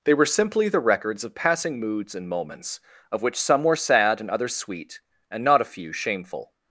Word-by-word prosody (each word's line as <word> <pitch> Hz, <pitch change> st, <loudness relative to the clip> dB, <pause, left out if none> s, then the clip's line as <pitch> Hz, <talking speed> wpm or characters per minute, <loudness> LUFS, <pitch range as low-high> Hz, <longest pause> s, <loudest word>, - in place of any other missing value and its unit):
They 150 Hz, -, +5 dB
were 150 Hz, +1 st, +5 dB
simply 215 Hz, +4 st, +2 dB
the 205 Hz, -, +2 dB
records 110 Hz, 0 st, 0 dB
of 115 Hz, -, -12 dB
passing 165 Hz, -5 st, 0 dB
moods 105 Hz, -2 st, -6 dB
and 90 Hz, -, -9 dB
moments, 90 Hz, -1 st, -7 dB, 0.3 s
of 110 Hz, -, -3 dB
which 125 Hz, +1 st, -2 dB
some 140 Hz, -, +3 dB
were 165 Hz, 0 st, +4 dB
sad 110 Hz, -9 st, +4 dB
and 110 Hz, -2 st, -10 dB
others 125 Hz, 0 st, -2 dB
sweet, 90 Hz, -4 st, -9 dB, 0.3 s
and 110 Hz, +2 st, -8 dB
not 140 Hz, +1 st, +6 dB
a -, -, -6 dB
few 85 Hz, -4 st, -13 dB
shameful. 90 Hz, +1 st, -5 dB
115 Hz, 205 wpm, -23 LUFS, 105-155 Hz, 0.3 s, not